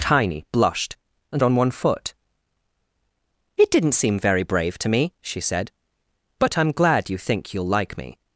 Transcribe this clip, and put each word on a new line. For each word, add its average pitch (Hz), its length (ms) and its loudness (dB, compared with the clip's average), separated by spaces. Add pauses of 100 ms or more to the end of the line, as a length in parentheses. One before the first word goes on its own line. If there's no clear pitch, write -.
Tiny 101 500 0
blushed - 460 0 (340)
and 147 100 -2
on 123 140 4
one 123 160 2
foot. - 420 -2 (1400)
"It 415 140 4
didn't 165 220 4
seem 104 260 0
very 95 240 2
brave 87 340 -2
to - 100 -4
me," 127 320 0
she - 200 -10
said, 90 320 -4 (680)
"but - 180 0
I'm 160 140 2
glad 151 400 2
you 95 80 -4
think - 340 -4
you'll 92 140 -4
like 101 320 -2
me." 64 220 -16 (160)